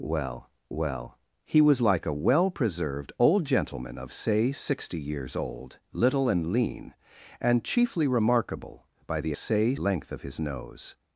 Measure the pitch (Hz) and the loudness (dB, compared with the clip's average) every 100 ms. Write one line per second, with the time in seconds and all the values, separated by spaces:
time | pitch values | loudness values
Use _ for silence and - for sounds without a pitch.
0 | 64 78 67 62 - _ _ 78 78 65 | 0 -2 -2 -6 -12 _ _ -2 -2 -2
1 | 62 _ _ _ _ 156 151 131 113 87 | -8 _ _ _ _ 4 6 6 4 4
2 | 82 73 90 147 185 185 113 85 78 69 | 0 0 2 4 2 0 -2 0 -2 -2
3 | 69 - 123 196 143 120 78 65 62 64 | -8 2 4 4 2 0 0 -4 -8 -8
4 | 65 - - 107 120 139 - 139 - 82 | -10 -6 0 2 0 -2 -4 -4 -4 -6
5 | 71 73 67 87 67 58 64 - _ 82 | -4 -4 -4 -4 -4 -6 -12 -18 _ 0
6 | 123 139 131 90 82 113 92 57 53 _ | 2 2 2 2 2 0 0 -4 -14 _
7 | _ - - - 120 120 - - 240 175 | _ -20 -20 -4 0 0 0 0 0 0
8 | 147 123 110 123 - 76 67 55 _ _ | 2 2 4 2 0 -8 -8 -16 _ _
9 | - 80 76 73 - 107 113 139 90 87 | -4 -2 -2 -4 0 2 2 0 0 -2
10 | - 71 71 69 76 65 58 58 - - | -4 -10 -8 -4 -4 -4 -10 -14 -16 -16
11 | _ | _